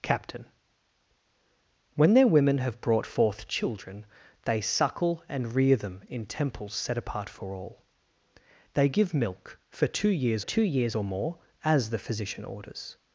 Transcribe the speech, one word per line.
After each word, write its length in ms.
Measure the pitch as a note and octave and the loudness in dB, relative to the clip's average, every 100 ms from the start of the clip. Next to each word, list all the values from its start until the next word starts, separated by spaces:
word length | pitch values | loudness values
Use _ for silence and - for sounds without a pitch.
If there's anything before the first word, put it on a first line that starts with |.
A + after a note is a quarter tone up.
Captain 460 | - A2+ - A#2 A#2+ _ _ _ _ _ _ _ _ _ _ _ _ _ _ | -2 -2 -2 -14 -16 _ _ _ _ _ _ _ _ _ _ _ _ _ _
When 220 | - D#3+ | 4 6
their 120 | A#3 B3+ | 8 8
women 300 | D#3 C#3 C#3 | 6 6 2
have 240 | B2+ A2 | -2 -4
brought 240 | - A2 | 0 0
forth 420 | - - A2 - - | 0 2 2 2 -8
children, 600 | - F3+ G#2+ - G2+ G#2+ - - _ | -4 -4 -4 -12 -14 -16 -20 -20 _
they 140 | - A2+ | -4 -2
suckle 640 | - - C#3+ - F3 E3 - | -2 0 -2 0 -2 -2 -6
and 240 | C3+ A#2 | -6 -2
rear 220 | B2 C3+ | 2 4
them 260 | B2+ G#2 F2+ - | 4 2 -10 -10
in 180 | B2 | -10
temples 480 | G#2+ - C#3+ - G2+ | -8 -4 -4 -4 -10
set 240 | - - A#2 | -8 -4 -6
apart 320 | - G#2+ G2+ | -4 -8 -8
for 240 | - G2 | -10 -10
all. 300 | F#2+ F#2+ - _ _ _ _ _ - _ _ _ | -8 -10 -14 _ _ _ _ _ -20 _ _ _
They 160 | - C#3 | 0 2
give 240 | F#3+ G3+ | 2 2
milk 460 | D3 A2 F#2 - - _ | 2 0 -4 -16 -20 _
for 160 | - | -2
two 260 | C3 - G#3 | -2 2 0
years 320 | F3 B2 G#2+ | 2 0 0
two 240 | - - | -2 0
years 300 | G#3+ C3+ A#2 | 0 0 0
or 120 | G#2+ | -2
more 340 | G2+ F#2+ C3 F3 _ _ | -4 -2 -4 -6 _ _
as 280 | D#3 D3+ A2 | 2 2 2
the 80 | A2 | -4
physician 440 | - G#2+ G#2 - | -4 -6 -6 -8
orders. 540 | G#2+ G#2+ - - - - _ | -10 -12 -12 -14 -16 -18 _